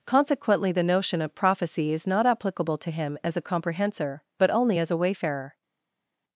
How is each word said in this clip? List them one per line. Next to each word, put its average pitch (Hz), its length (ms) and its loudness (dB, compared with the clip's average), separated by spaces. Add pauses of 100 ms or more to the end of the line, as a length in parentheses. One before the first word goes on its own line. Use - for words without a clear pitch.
Consequently 240 640 2
the 170 120 2
notion 180 380 2
of 156 140 -4
prophecy 170 580 0
is 160 140 -4
not 196 180 2
applicable 180 520 0
to - 140 -6
Him 151 320 -4
as 170 140 -2
a 170 40 -2
comprehensor, 165 840 -4 (140)
but 185 120 4
only 226 300 2
as 165 120 0
a 170 80 0
wayfarer. 151 580 -2 (800)